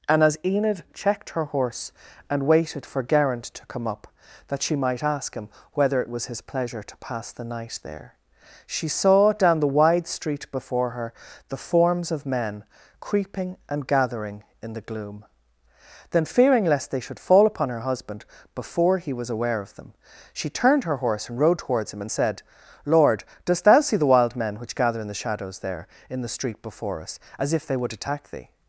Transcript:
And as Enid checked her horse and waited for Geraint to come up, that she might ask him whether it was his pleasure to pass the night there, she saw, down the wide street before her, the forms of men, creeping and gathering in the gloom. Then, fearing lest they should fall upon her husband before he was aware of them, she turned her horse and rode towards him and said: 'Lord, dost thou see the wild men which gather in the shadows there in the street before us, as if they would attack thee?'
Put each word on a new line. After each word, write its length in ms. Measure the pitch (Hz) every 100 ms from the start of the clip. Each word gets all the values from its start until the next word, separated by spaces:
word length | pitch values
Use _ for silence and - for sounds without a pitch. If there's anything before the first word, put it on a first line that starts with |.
| -
And 140 | 156
as 140 | 156 156
Enid 400 | 185 196 214 190 -
checked 380 | - 202 208 -
her 140 | 170
horse 460 | 147 143 127 - - _ - - _
and 180 | 143 139
waited 380 | 160 160 143
for 180 | - 135
Geraint 400 | 120 151 143 120
to 220 | - - -
come 200 | 127 117
up, 200 | 104 - _ _ - _
that 160 | 139
she 120 | -
might 280 | 143 131 127
ask 320 | 151 147 -
him 140 | 117 107 - _
whether 280 | - 139 131
it 80 | 117
was 200 | 120 -
his 140 | 117
pleasure 420 | - 131 123 113
to 140 | 104 -
pass 340 | - 117 -
the 140 | -
night 340 | 117 117 117 -
there, 320 | - 76 123 _ _ _ - -
she 240 | - - 160
saw, 440 | - 196 196 208
down 260 | 214 180 160
the 80 | 143
wide 400 | 139 160 175 165
street 440 | - 160 143 -
before 400 | 135 - 123 123
her, 220 | 123 113 - - - _
the 80 | 175
forms 540 | - 170 170 175 170
of 140 | 151
men, 400 | 139 127 110 104 - _ _ _
creeping 560 | - 202 196 - 185 185 -
and 200 | 147 135
gathering 560 | 139 127 117 104 104 _ _
in 120 | 113
the 80 | 110
gloom. 440 | - 110 104 104 - _ _ _ _ _ - - _
Then, 140 | 170
fearing 400 | 156 - 262 254
lest 260 | 180 139 -
they 100 | 131
should 180 | - 127
fall 260 | - 190
upon 240 | 214 208 135
her 120 | 117
husband 440 | 127 131 - 104 - - _
before 440 | - - - 175 185
he 120 | 151
was 180 | 123 120
aware 320 | 110 120 113
of 140 | 98
them, 180 | - - _ _ - -
she 160 | - 151
turned 340 | - 247 285
her 140 | 180 135
horse 320 | 123 107 -
and 100 | 120
rode 200 | 151 175
towards 340 | - 120 107
him 80 | 104
and 100 | 104
said: 320 | - 117 98 _ _ - - 147
'Lord, 380 | 160 143 107 - -
dost 200 | - 175
thou 160 | 208 240
see 160 | 196 196
the 160 | 143
wild 220 | 127 120
men 240 | 123 110 104
which 160 | 120
gather 260 | - 120 113
in 60 | 104
the 80 |
shadows 440 | 101 120 104 95 95
there 280 | 98 87 101 - _
in 120 | 131
the 80 | 120
street 320 | - 127 107
before 380 | 110 - 107 85
us, 180 | 80 - - -
as 140 | 143
if 140 | 156 -
they 100 | 131
would 160 | 120
attack 380 | 117 - 147 _
thee?' 180 | 67 - _